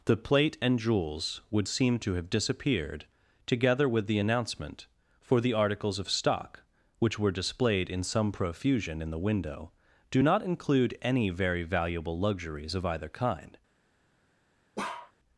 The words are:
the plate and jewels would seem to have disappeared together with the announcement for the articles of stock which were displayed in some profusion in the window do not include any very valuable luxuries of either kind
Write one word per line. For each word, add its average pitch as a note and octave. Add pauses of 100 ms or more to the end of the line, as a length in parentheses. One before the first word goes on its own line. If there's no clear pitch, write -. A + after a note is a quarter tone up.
the A#2
plate C#3+
and B2
jewels F2+ (100)
would G#2
seem B2
to G#2
have F2+
disappeared F#2 (400)
together B2+
with A2+
the G#2
announcement G#2 (340)
for B2
the A#2+
articles G#2
of F#2+
stock - (360)
which A2+
were G#2
displayed F#2
in F#2
some G#2+
profusion F2+
in D#2+
the D#2+
window E2 (380)
do C3
not F3+
include C#3
any B2
very F2+
valuable E2+
luxuries F2
of F2+
either D#2+
kind - (1800)